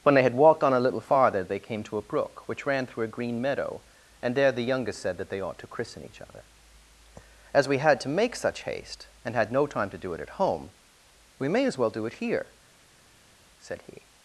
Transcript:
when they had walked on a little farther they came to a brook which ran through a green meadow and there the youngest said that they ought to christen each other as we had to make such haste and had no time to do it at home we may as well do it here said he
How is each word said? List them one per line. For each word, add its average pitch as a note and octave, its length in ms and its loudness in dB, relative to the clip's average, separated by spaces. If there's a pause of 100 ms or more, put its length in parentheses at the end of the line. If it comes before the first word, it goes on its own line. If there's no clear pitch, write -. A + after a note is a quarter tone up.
when C#3+ 120 8
they C3 80 8
had B2 100 4
walked D#3 300 6
on C#3 100 4
a B2+ 60 4
little B2 220 0
farther A2 420 2
they G2 160 -4
came G#2+ 240 -8
to G#2+ 140 -6
a G#2 40 0
brook - 480 -6
which - 180 -8
ran C3+ 200 -2
through A#2+ 180 -6
a A2 40 -2
green A#2+ 340 -6
meadow B2+ 400 -4 (400)
and A#2+ 140 -2
there C#3 160 4
the A#2+ 120 -4
youngest A#2+ 360 -2
said F#2 180 -4
that F#2+ 120 -8
they G2 120 -6
ought E2+ 180 -8
to - 80 -16
christen - 360 -10
each - 180 -20
other - 220 -20 (1080)
as C3+ 140 6
we C#3 100 2
had C#3+ 240 4
to B2+ 60 -8
make G3+ 280 0
such - 260 -2
haste - 460 -10 (180)
and A2+ 100 -6
had G#2+ 160 0
no C#3 140 2
time A2 240 -4
to F#2 80 -12
do F2+ 160 -8
it D2+ 60 -10
at D2 100 -10
home F2+ 420 -2 (680)
we C3+ 100 -2
may A#3+ 180 0
as A#3+ 120 -2
well A#2 120 2
do A2 160 -4
it A2+ 80 -6
here A3+ 380 -4 (1080)
said - 260 -12
he - 200 -20 (200)